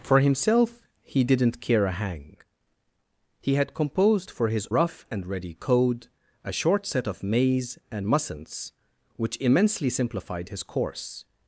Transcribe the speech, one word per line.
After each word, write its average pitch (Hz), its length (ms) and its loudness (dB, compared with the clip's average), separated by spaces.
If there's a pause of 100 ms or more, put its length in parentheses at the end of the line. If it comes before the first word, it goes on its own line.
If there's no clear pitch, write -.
For 135 180 4
himself, 214 640 2 (220)
he 131 200 0
didn't 123 380 2
care 110 240 2
a 95 60 -2
hang: 87 460 -8 (1000)
he 139 160 0
had 139 180 0
composed 190 560 0
for 113 200 -2
his 110 180 -2
rough 151 420 0
and 98 160 -4
ready 90 280 -6
code, 123 540 0 (360)
a 98 80 -6
short 196 340 0
set - 220 -4
of 95 160 -6
"mays" 127 540 0 (120)
and 101 160 -6
"mustn'ts" 101 680 -4 (440)
which 113 240 -4
immensely 143 480 2
simplified 98 600 -4
his 98 140 -10
course. - 640 -6 (220)